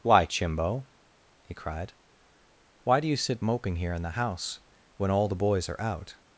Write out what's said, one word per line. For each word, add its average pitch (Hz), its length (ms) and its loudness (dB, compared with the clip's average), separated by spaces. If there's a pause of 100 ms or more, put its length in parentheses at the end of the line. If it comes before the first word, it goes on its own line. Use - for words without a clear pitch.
"Why, 104 240 8
Chimbo!" 87 600 -2 (580)
he - 100 -14
cried. 82 400 -10 (880)
"Why 127 160 4
do 156 80 -2
you 151 80 2
sit 123 280 -2
moping 110 360 0
here 87 160 -2
in 85 100 -4
the 85 80 -6
house, 107 500 -6 (360)
when 98 140 0
all 101 160 2
the 98 80 -2
boys 98 340 0
are - 120 -8
out? 92 340 -6 (240)